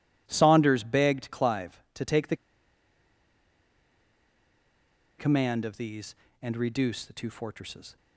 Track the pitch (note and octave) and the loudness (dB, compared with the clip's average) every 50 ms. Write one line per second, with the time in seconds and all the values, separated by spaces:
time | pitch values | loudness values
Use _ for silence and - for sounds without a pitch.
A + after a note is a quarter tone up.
0 | _ _ _ _ _ - - - D#3 D#3 D#3+ D#3+ D3 C#3+ C3+ A#2+ G#2 A#2 A#2+ C#3 | _ _ _ _ _ -10 2 6 6 8 8 8 8 6 2 2 0 -2 0 2
1 | C#3+ C#3+ C#3+ C3+ - - - - C3+ A#2+ A2 G2 F2+ F2 - - _ _ _ - | 2 2 0 -2 -6 -16 -4 -2 0 0 0 -2 -8 -12 -16 -20 _ _ _ -10
2 | C3+ - D3+ D#3 D3 - E3 - _ _ _ _ _ _ _ _ _ _ _ _ | -6 0 0 0 0 0 -6 -6 _ _ _ _ _ _ _ _ _ _ _ _
3 | _ _ _ _ _ _ _ _ _ _ _ _ _ _ _ _ _ _ _ _ | _ _ _ _ _ _ _ _ _ _ _ _ _ _ _ _ _ _ _ _
4 | _ _ _ _ _ _ _ _ _ _ _ _ _ _ _ _ _ _ _ _ | _ _ _ _ _ _ _ _ _ _ _ _ _ _ _ _ _ _ _ _
5 | _ _ _ - - C#3+ D3 C#3 C3 B2 A#2+ A#2 A2 A2 G#2 - A#2+ A2 G#2+ A2 | _ _ _ -4 0 2 2 2 2 0 -2 -2 -4 -6 -8 -8 -10 -10 -8 -12
6 | G#2+ - - _ _ _ _ _ - A#2+ A2+ A#2 A#2+ A#2+ A2+ C3+ C3+ B2 G#2+ - | -14 -14 -18 _ _ _ _ _ -8 -8 -4 -4 -4 -4 -2 -2 -2 -2 -2 -6
7 | - - - - - A2+ - - A#2 G#2+ - - - - - F#2 F#2 - - _ | -14 -16 -14 -10 -10 -10 -10 -10 -12 -12 -12 -14 -16 -16 -16 -18 -20 -20 -20 _
8 | _ _ _ | _ _ _